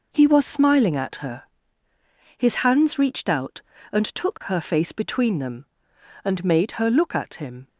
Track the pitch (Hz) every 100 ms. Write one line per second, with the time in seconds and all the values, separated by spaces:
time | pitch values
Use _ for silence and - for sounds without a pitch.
0 | _ - 294 294 - - 285 285 208 147
1 | 135 - 139 120 _ _ _ _ _ _
2 | _ _ _ _ 247 - 254 262 311 -
3 | 277 - - 147 131 - _ _ - 208
4 | 214 - 359 - - 185 - 156 170 -
5 | 214 - 240 170 131 120 - _ _ _
6 | - - 196 185 180 165 214 - 226 247
7 | 349 156 - - 135 123 131